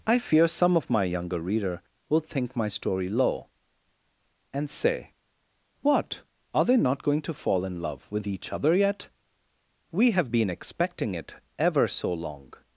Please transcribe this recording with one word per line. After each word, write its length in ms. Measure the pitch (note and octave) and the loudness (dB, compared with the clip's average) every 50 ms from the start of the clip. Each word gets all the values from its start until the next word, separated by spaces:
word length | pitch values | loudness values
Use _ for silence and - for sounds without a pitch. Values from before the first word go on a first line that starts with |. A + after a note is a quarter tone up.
| _ | _
I 100 | - A#3 B3 | 2 0 0
fear 280 | - - D#3 D#3 E3 | 2 4 4 6 6
some 280 | D#3+ - - F3 F3+ F3+ | 4 4 2 2 4 4
of 140 | E3+ - - | 2 2 2
my 140 | B2 G#2+ F#2+ | 0 2 2
younger 360 | F2+ F2 F2 F2 F2 F2 E2+ | 2 0 -2 -2 -2 -4 -4
reader 420 | E2 F2+ G#2 A2 G2+ F#2 F2 E2+ _ _ _ _ _ _ | -2 -2 -2 0 0 -2 -4 -6 _ _ _ _ _ _
will 100 | D3+ D#3+ | 0 0
think 360 | D#3 - - C#3 B2 A#2+ - | 0 -2 -4 -4 -4 -2 -2
my 120 | A#2+ A2 | -2 -2
story 400 | G#2 - - - G#2+ F#2+ F#2+ F#2 | -2 -2 -2 -2 -2 0 0 -2
low; 400 | F#2 G2+ B2 C3 G#2+ D2+ C2 - _ _ _ _ _ _ _ _ _ _ _ _ _ _ _ _ _ _ _ _ _ | -2 0 2 2 2 0 -2 -8 _ _ _ _ _ _ _ _ _ _ _ _ _ _ _ _ _ _ _ _ _
and 180 | - C#3 D3+ C#3+ | -6 -6 -4 -4
say: 440 | - - - A2+ D#2+ C2 - - _ _ _ _ _ _ _ _ _ _ _ _ _ _ | -4 0 0 0 0 0 -8 -14 _ _ _ _ _ _ _ _ _ _ _ _ _ _
"What! 400 | - C#4+ D4 F#3 - _ - - _ _ _ _ _ _ - | 0 2 2 2 0 _ -12 -14 _ _ _ _ _ _ 0
are 120 | C3 E3+ | 0 2
they 120 | G3+ C4 | 4 4
not 260 | B3 D#3+ B2+ C#3 C3+ - | 4 4 2 0 0 0
going 180 | D3 C#3+ D#3 D#3 | 0 0 0 -2
to 100 | - D3+ | -6 -8
fall 320 | - - A2+ G2 F#2 F#2 | -4 -2 0 0 0 0
in 160 | F#2+ F2+ F2 | -2 -4 -4
love 260 | E2+ D#2 D2 C#2 - _ | -4 -6 -6 -8 -12 _
with 160 | G2+ G#2+ G2+ | -6 -4 -2
each 260 | G2+ G2 F#2 - - | -4 -6 -6 -6 -8
other 240 | G2 F2+ G#2 D3+ E3+ | -6 -2 0 2 2
yet? 340 | F#3+ G3+ G3 G3+ - - - _ _ _ _ _ _ _ _ _ _ _ _ _ _ _ _ | 2 2 0 0 -4 -12 -18 _ _ _ _ _ _ _ _ _ _ _ _ _ _ _ _
We 200 | - F3 A#3+ B3 | 0 2 2 4
have 220 | G3 F3+ D3+ A#2+ | 4 2 0 2
been 180 | A2+ A#2 A2 G2 | 2 2 2 2
expecting 680 | F2 - - - - - E3+ F#3 _ - C#3+ A2 F#2 | -2 -6 -8 -14 -2 -2 -2 -2 _ -4 -4 -4 -4
it 200 | E2+ D#2+ - - - _ _ _ | -6 -8 -10 -18 -20 _ _ _
ever 300 | - D3+ F3 D#3 D3 A#2+ | -2 -2 2 4 2 2
so 260 | G#2 - - - G2 F2 | 2 0 -4 -2 -2 -2
long." 400 | E2 E2 D#2 D2 C#2+ C2+ B1+ - - _ _ _ | -2 -4 -8 -8 -10 -16 -20 -20 -20 _ _ _